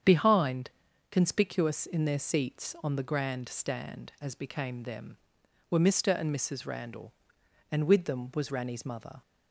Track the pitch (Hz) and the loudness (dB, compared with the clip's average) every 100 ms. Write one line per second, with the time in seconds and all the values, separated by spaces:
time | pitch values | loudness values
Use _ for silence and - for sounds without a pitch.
0 | - 165 220 208 139 127 127 _ _ _ | 8 6 6 6 4 -2 -8 _ _ _
1 | _ 185 175 - 196 - 156 151 - 165 | _ 2 2 2 0 2 0 0 -4 0
2 | 156 143 - 156 127 - - 349 151 139 | 0 0 0 -2 -2 -6 -14 -6 -4 -2
3 | 131 147 135 127 123 - - 127 139 - | -2 -2 -2 -6 -8 -6 -4 -4 -6 -12
4 | - _ 143 - 135 - 131 123 120 113 | -14 _ -10 -8 -8 -6 -6 -6 -8 -10
5 | 120 110 _ _ _ _ _ 165 175 - | -12 -18 _ _ _ _ _ 4 4 4
6 | - 180 156 143 - 131 135 123 120 110 | 0 0 -2 -2 -4 -8 -6 -8 -8 -12
7 | 104 _ _ _ _ _ _ 151 151 196 | -16 _ _ _ _ _ _ 0 6 4
8 | 165 127 127 151 143 135 123 120 131 117 | 4 -4 -4 -6 -4 -4 -4 -6 -8 -10
9 | - 131 _ _ _ | -12 -16 _ _ _